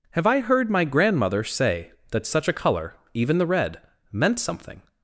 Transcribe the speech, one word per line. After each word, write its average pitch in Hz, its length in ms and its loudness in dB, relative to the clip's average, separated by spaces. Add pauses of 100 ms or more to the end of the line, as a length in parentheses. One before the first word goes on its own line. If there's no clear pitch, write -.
(100)
Have 170 160 0
I 269 140 4
heard 254 280 2
my 190 140 2
grandmother 135 600 2
say 92 500 -2 (180)
that 113 140 -2
such - 240 -2
a 160 40 -2
color, 85 440 -2 (180)
even 127 240 0
the 180 80 2
red, 143 340 -2 (300)
meant 175 300 -2
something - 420 -10 (220)